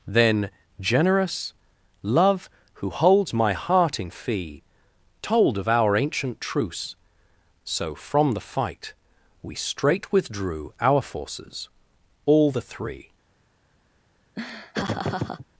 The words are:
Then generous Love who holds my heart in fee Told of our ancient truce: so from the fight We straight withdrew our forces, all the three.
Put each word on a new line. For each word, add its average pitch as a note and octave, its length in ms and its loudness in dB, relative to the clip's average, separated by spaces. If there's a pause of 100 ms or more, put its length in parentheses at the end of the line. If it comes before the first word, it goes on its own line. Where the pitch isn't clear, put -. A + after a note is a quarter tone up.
Then G#2 420 4 (300)
generous F3+ 720 0 (500)
Love F3+ 460 2 (240)
who - 160 -6
holds F#3+ 440 4
my A2 200 2
heart F3 460 2
in F2+ 100 -6
fee F2 540 -6 (580)
Told G3 360 2
of F#2+ 100 -2
our A2+ 280 4
ancient B2+ 460 -2
truce: - 540 -4 (680)
so E2 300 -6
from D3 380 0
the G2+ 100 -4
fight - 520 -6 (500)
We - 100 -10
straight - 580 -2
withdrew F#2+ 720 -2
our C3+ 220 4
forces, - 680 -12 (560)
all D3+ 260 6
the C3 120 -2
three. - 500 -12 (2500)